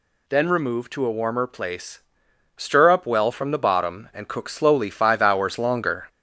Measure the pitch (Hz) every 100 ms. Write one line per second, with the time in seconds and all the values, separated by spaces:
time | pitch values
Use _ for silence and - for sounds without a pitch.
0 | _ _ _ 135 170 175 135 120 120 -
1 | 123 110 113 120 123 - 92 90 - -
2 | _ _ _ _ _ - - 147 165 180
3 | 117 110 107 - 139 147 110 90 87 90
4 | - 101 104 - - - 151 147 104 -
5 | 110 110 107 98 95 - 120 123 95 87
6 | - _